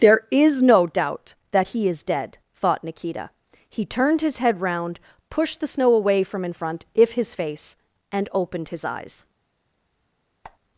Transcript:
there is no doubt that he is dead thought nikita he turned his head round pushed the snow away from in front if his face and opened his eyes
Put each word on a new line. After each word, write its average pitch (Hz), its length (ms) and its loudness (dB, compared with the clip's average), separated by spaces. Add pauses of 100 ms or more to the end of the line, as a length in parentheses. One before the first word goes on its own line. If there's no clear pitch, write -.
there 220 280 6
is 277 320 4
no 208 240 6
doubt 151 480 -6 (160)
that 190 160 2
he 220 200 -4
is 170 140 -2
dead 139 380 -6 (180)
thought 180 260 0
nikita 160 460 -10 (400)
he 214 160 -6
turned 294 360 0
his 311 180 -4
head 233 200 0
round 175 400 -4 (300)
pushed - 300 -2
the 302 100 -6
snow 254 260 2
away 202 300 2
from 190 220 -6
in 175 80 -6
front 165 420 -8
if 226 200 4
his 240 200 -4
face 151 460 -8 (340)
and 202 220 -4
opened 180 380 -4
his 165 140 -8
eyes - 400 -10 (1500)